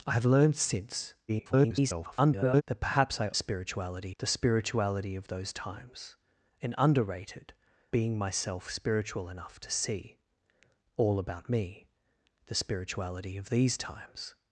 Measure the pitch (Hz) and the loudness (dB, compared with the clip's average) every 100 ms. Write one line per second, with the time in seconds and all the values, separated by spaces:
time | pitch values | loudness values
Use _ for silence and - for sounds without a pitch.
0 | - 117 123 135 151 147 - 104 117 - | 2 4 6 8 6 4 -2 -2 -4 -10
1 | - - - 107 - 131 131 107 135 85 | -10 -14 -2 -2 2 4 6 4 0 0
2 | - - 147 143 131 135 - 123 - 139 | -6 2 4 4 4 4 2 -4 0 2
3 | 135 - 104 - - 95 92 - 90 90 | 2 0 -2 -2 -4 -6 -4 -6 -6 -6
4 | 95 92 - - 123 113 107 117 101 98 | -10 -8 -6 0 2 2 2 0 0 0
5 | 98 95 - 95 95 - 101 98 127 - | -4 -8 -8 -8 -8 -8 -10 -12 -16 -18
6 | - - _ _ _ _ 120 120 143 135 | -20 -20 _ _ _ _ -6 2 4 6
7 | 101 92 98 - - - _ _ _ 117 | 2 -4 -10 -16 -18 -20 _ _ _ 0
8 | 113 110 98 - - 90 - - 113 107 | 0 0 -2 -2 -4 -6 -8 -6 0 0
9 | 104 107 87 90 - - - - - 98 | 0 -6 -8 -12 -14 -16 -8 -4 -4 -6
10 | - _ _ _ _ _ _ _ _ - | -8 _ _ _ _ _ _ _ _ 0
11 | 107 101 92 87 - 120 90 98 _ _ | 2 2 -2 -8 -2 -2 -2 -10 _ _
12 | _ _ _ _ _ - - 95 92 - | _ _ _ _ _ -6 -4 -6 -4 -6
13 | 90 90 95 98 95 117 127 - - 73 | -6 -8 -8 -10 -2 2 2 0 -8 -12
14 | - - - _ _ | -16 -14 -14 _ _